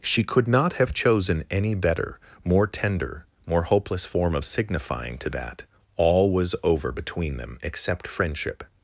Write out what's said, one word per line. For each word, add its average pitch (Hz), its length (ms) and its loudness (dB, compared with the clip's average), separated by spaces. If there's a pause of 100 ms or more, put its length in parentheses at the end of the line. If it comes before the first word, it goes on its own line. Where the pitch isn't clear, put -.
She - 220 4
could 117 240 2
not 135 260 4
have 127 200 0
chosen 95 560 2
any 104 260 -2
better, 85 440 -2 (240)
more 95 240 4
tender, 95 580 -4 (200)
more 85 180 2
hopeless 101 420 2
form 87 300 0
of 73 100 -2
signifying 65 760 -4
to - 100 -6
that 62 360 -8 (360)
all 90 300 6
was 92 320 0
over 80 280 2
between 73 460 -6
them 58 260 -12
except - 460 -6
friendship. - 560 -4 (200)